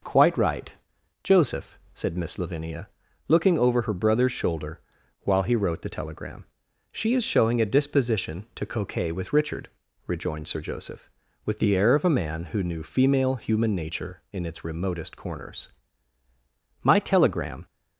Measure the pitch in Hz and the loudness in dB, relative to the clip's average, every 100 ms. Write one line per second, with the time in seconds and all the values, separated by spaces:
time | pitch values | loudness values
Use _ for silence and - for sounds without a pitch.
0 | - 135 156 123 95 71 - - _ _ | 0 4 4 4 0 0 -10 -20 _ _
1 | _ _ - 190 147 69 - - - - | _ _ 4 4 4 -2 -10 -20 -20 -6
2 | 98 85 82 - 85 82 82 80 - _ | -4 -2 -4 -4 -4 -4 -6 -8 -12 _
3 | _ _ - 160 190 160 123 120 113 90 | _ _ 0 2 4 4 2 2 -2 0
4 | 107 113 127 - 92 82 76 80 _ _ | 2 4 2 0 -2 -2 -6 -10 _ _
5 | _ _ - 95 92 120 95 82 - - | _ _ 0 2 2 2 0 -2 -6 -6
6 | 78 78 78 - - _ _ _ _ - | -8 -8 -12 -12 -18 _ _ _ _ -4
7 | 220 254 - 131 113 120 107 131 - 143 | 0 0 2 2 4 2 2 2 2 0
8 | 120 107 - 82 - - 135 117 98 113 | 2 -2 -2 -10 -10 -10 -6 -4 -4 -2
9 | 85 82 92 147 147 - - _ _ _ | -2 -2 0 0 0 -8 -10 _ _ _
10 | - 85 90 76 76 80 85 65 - - | -6 -2 -2 -4 -6 -6 -6 -8 -8 -14
11 | _ _ _ _ - 107 104 92 107 143 | _ _ _ _ -6 0 2 4 4 4
12 | 180 131 78 80 85 104 87 82 80 - | 2 0 0 -4 -4 -2 -2 -4 -2 2
13 | 135 139 131 131 - 110 113 95 80 - | 4 4 2 -2 -2 0 2 0 -4 -6
14 | - 90 _ 95 85 - 80 80 92 82 | -8 -12 _ -6 -6 -6 -6 -2 -2 -2
15 | 78 - 92 76 - - - _ _ _ | -6 -8 -8 -8 -10 -14 -18 _ _ _
16 | _ _ _ _ _ _ _ _ 127 180 | _ _ _ _ _ _ _ _ 2 2
17 | - 190 131 87 73 67 - _ _ | 2 4 4 0 -6 -10 -14 _ _